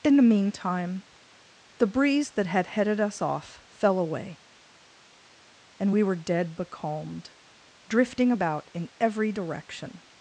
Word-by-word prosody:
"In 290 -2 +7
the 275 - +8
meantime 190 -4 +2 0.7
the 240 - +5
breeze 280 +6 +2
that 205 -3 -1
had 180 -1 +1
headed 210 +2 0
us 205 -1 -1
off - - -4
fell 195 -3 +2
away, 170 0 -5 1.4
and 200 0 +1
we 210 +1 +4
were 190 -2 +1
dead 170 0 -2
becalmed, 155 - -8 0.6
drifting 250 +2 +3
about 165 -10 -1
in 170 -1 -7
every 215 -1 +1
direction. 180 -8 -9
200 Hz, 130 wpm, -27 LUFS, 175-220 Hz, 1.4 s, the